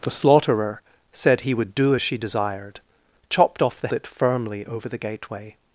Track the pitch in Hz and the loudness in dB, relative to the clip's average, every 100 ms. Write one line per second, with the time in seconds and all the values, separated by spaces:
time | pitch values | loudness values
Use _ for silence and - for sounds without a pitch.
0 | - - 139 147 - 110 107 104 _ _ | -6 0 6 6 4 0 -2 -8 _ _
1 | _ - 147 127 131 117 104 95 139 131 | _ 0 2 2 2 -2 -2 0 2 2
2 | - 120 107 113 104 98 101 - _ _ | 0 -4 -4 -2 -4 -6 -14 -20 _ _
3 | _ _ _ - 175 - 131 - - - | _ _ _ 2 2 4 -2 0 -2 -2
4 | - - 127 127 110 101 101 113 113 113 | -4 0 0 2 -4 -8 -8 -8 -8 -6
5 | 107 110 - 101 107 _ _ | -6 -8 -10 -12 -14 _ _